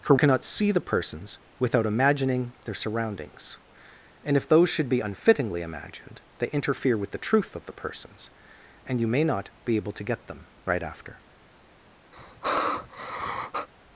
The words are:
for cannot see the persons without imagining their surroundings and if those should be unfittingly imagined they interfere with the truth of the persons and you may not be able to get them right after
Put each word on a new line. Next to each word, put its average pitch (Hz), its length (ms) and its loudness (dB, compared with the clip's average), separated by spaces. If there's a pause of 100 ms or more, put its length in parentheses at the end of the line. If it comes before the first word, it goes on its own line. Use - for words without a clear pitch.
for 143 140 6
cannot 135 300 4
see 208 260 4
the 185 100 2
persons 92 580 -4 (200)
without 117 280 2
imagining 127 640 2 (120)
their 104 100 -4
surroundings 110 840 -6 (640)
and 143 140 2
if 135 100 0
those 165 220 8
should 139 200 0
be 123 120 2
unfittingly 107 640 2
imagined - 600 -12 (160)
they 120 100 -2
interfere 135 480 0
with 101 160 -4
the - 60 -8
truth - 360 0
of - 120 -10
the - 60 -12
persons - 580 -10 (560)
and 127 140 -2
you 117 60 2
may 127 180 2
not 113 260 -2 (140)
be 113 120 2
able 104 160 -2
to - 120 -10
get 117 220 -4
them 80 200 -14 (200)
right 90 160 0
after - 380 -12 (2750)